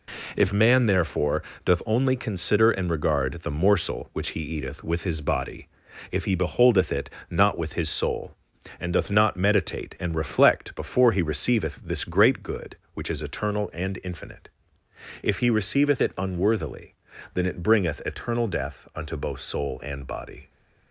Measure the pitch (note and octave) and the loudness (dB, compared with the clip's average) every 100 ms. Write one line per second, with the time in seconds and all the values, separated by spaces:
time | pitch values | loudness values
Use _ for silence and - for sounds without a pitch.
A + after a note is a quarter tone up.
0 | - - - - G2+ G2+ A#2 B2+ A#2 F#2+ | -14 -14 -10 0 0 4 4 4 4 2
1 | E2 D#2+ D2 D2+ - - - F2 - A#2 | 0 0 0 0 -4 -8 0 0 2 0
2 | C3+ C3 - F#2+ - G#2 A2 G2 F2+ D#2 | 2 0 -2 0 2 4 4 2 -2 0
3 | D#2+ D2 C2+ C2+ D#2 D2 F#2+ G2+ - B1 | 0 0 -2 -4 -4 0 2 4 2 -2
4 | C2+ - - - D2 D#2 C2 - D#2+ E2+ | -6 -6 -4 -6 -4 -4 -6 -8 -2 -2
5 | F#2+ D#2 D2 C2+ B1+ A#1 - _ _ - | 0 -2 -2 -2 -4 -12 -18 _ _ -20
6 | - G2 G2+ F2+ E2+ - B2 G2 E2+ C#2+ | -6 -4 0 0 0 6 6 6 2 -4
7 | C#2 - - E2 G2+ - D#2 - D#2+ - | -6 -16 -4 2 2 2 -4 0 2 2
8 | D#2 A#1 - - _ _ - - F2+ F2 | 2 -2 -8 -16 _ _ -20 -8 -2 0
9 | - G2+ G#2+ - G2 G#2 - A#1+ - - | 2 2 2 2 2 2 0 -6 -10 -6
10 | F2+ D#2+ D2 - C3+ - - - D2 B2 | -4 -2 -2 4 4 4 -8 -8 -4 4
11 | B2 G2 D#2 D2 - A#2+ D#2+ - E2 E2 | 4 4 0 2 2 2 0 -6 -4 -2
12 | - F2+ A#2 C3+ - C2+ - - _ - | 0 4 4 2 -6 -8 -8 -16 _ -8
13 | D2+ D2+ D2+ - G#2 G#2 G2+ D#2+ F#2+ F#2+ | -4 -4 -4 -4 -2 -2 -4 -4 -4 -4
14 | F2+ F2 - - - _ _ _ _ _ | -6 -8 -10 -14 -20 _ _ _ _ _
15 | - - - G2 A#2+ A2 - C#3 C#3+ C#3 | -18 -2 -2 2 2 4 4 4 4 2
16 | A#2 - F#2+ F2 G2+ A2 D2 A1 - _ | 0 0 -4 0 2 2 -2 -8 -14 _
17 | _ - - - F2 - F2+ A2 F2 D2+ | _ -20 -6 -2 -2 0 2 4 4 -2
18 | - - - A#2+ A2+ D#2 C#2 - - D#2 | -8 -6 -4 -2 -2 -2 -4 -8 -12 -10
19 | D2+ D#2 D2 C2+ - D#2 C#2+ B1+ C#2 C#2 | -6 -4 -4 0 0 0 -2 -4 -8 -8
20 | B1+ A1 A#1 - - _ _ _ _ | -8 -10 -10 -16 -20 _ _ _ _